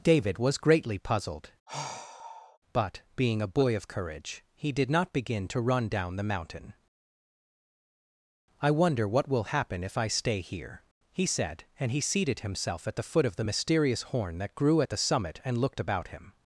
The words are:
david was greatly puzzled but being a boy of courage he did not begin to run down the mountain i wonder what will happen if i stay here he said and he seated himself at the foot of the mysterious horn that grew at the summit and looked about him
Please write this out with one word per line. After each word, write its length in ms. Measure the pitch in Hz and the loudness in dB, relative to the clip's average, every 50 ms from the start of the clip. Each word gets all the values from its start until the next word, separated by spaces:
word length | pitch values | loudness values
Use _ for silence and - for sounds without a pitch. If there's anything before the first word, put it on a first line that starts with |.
| _ | _
david 360 | 170 165 151 101 104 85 - | 6 6 6 6 2 0 2
was 180 | 117 135 139 | 2 2 2
greatly 400 | - - 151 160 160 - 117 104 | 4 6 6 6 6 4 -2 -6
puzzled 540 | 92 _ - 117 104 - - 78 76 - - _ _ _ - - - 143 - - - - - - - - - - - - - - _ _ _ | -4 _ 0 0 0 0 -4 -8 -8 -12 -16 _ _ _ -10 -8 -8 -8 -8 -10 -12 -14 -16 -16 -16 -16 -16 -16 -16 -20 -20 -20 _ _ _
but 300 | _ 123 104 90 - - _ _ _ | _ 0 0 0 -4 -12 _ _ _
being 240 | - 131 117 110 107 | 0 2 2 2 0
a 60 | 107 | -2
boy 280 | 98 - 143 135 127 113 | 0 2 4 4 4 2
of 140 | 101 - - | 0 -4 -6
courage 560 | - 110 90 80 78 76 - - - - _ _ _ | -6 -6 -6 -6 -8 -10 -10 -12 -12 -12 _ _ _
he 160 | _ - 151 | _ -4 -2
did 180 | 127 135 135 123 | 0 0 2 4
not 220 | 151 170 185 - | 2 2 2 2
begin 380 | - 147 113 - 117 104 95 92 | -2 -4 -2 -2 -4 -4 -4 -2
to 100 | - 127 | -2 -2
run 300 | 117 123 127 127 117 101 | 0 2 2 2 0 0
down 260 | 110 101 90 90 92 | -2 -2 -2 -2 -4
the 160 | 98 101 107 | -4 -2 -2
mountain 440 | 104 90 82 - - - - 120 - _ _ _ _ _ _ _ _ _ _ _ _ _ _ _ _ _ _ _ _ _ _ _ _ _ _ _ _ _ _ _ _ _ _ _ _ _ | -2 -2 -4 -8 -12 -14 -14 -16 -20 _ _ _ _ _ _ _ _ _ _ _ _ _ _ _ _ _ _ _ _ _ _ _ _ _ _ _ _ _ _ _ _ _ _ _ _ _
i 100 | - 147 | 2 2
wonder 340 | 151 151 180 175 147 117 110 | 4 4 4 4 4 2 0
what 220 | 98 104 131 - | 2 2 0 2
will 240 | 143 135 120 98 - | 2 0 0 0 0
happen 320 | - 147 127 _ 101 87 90 | -2 -2 -2 _ -4 -6 -6
if 140 | 95 - | -4 -2
i 100 | 127 113 | -2 -2
stay 320 | 107 - - - 127 110 95 | 0 -2 -2 0 0 -2 -2
here 440 | 90 - 104 85 65 - - - _ _ _ _ _ _ | -4 -8 -10 -10 -10 -12 -14 -18 _ _ _ _ _ _
he 140 | _ - 190 | _ -2 -2
said 400 | - - - 110 80 73 - - _ _ | 0 0 -2 -2 -4 -6 -10 -16 _ _
and 140 | - 139 120 | -6 -4 -2
he 80 | 120 147 | -2 -2
seated 400 | - - - 196 190 147 110 - | -2 0 0 0 0 0 -2 -2
himself 480 | - 98 95 - - - 87 85 - | -4 -6 -6 -4 -4 -4 -4 -4 -6
at 80 | - - | -6 -6
the 80 | - - | -6 -8
foot 220 | - - 165 143 | 0 2 2 2
of 100 | 117 - | 2 -2
the 80 | - | -2
mysterious 600 | 110 104 - - - - 160 160 151 135 117 - | -4 -2 -2 -2 0 2 2 4 4 2 2 -2
horn 340 | - - - 127 104 87 82 87 | -4 -4 -2 -2 -2 -2 -4 -6
that 160 | 98 101 _ | -6 -6 _
grew 280 | - 143 147 160 160 | 2 4 4 4 4
at 100 | 135 - | 2 0
the 60 | 110 | -2
summit 440 | - - - 156 131 101 80 - - - | -2 0 0 0 0 0 -4 -8 -8 -4
and 140 | 131 123 117 | -2 0 0
looked 200 | 127 135 - - | 0 0 -2 -4
about 300 | 95 113 104 90 80 - | -2 -2 -2 -2 -4 -6
him 260 | - - - 98 _ _ _ _ | -12 -14 -16 -20 _ _ _ _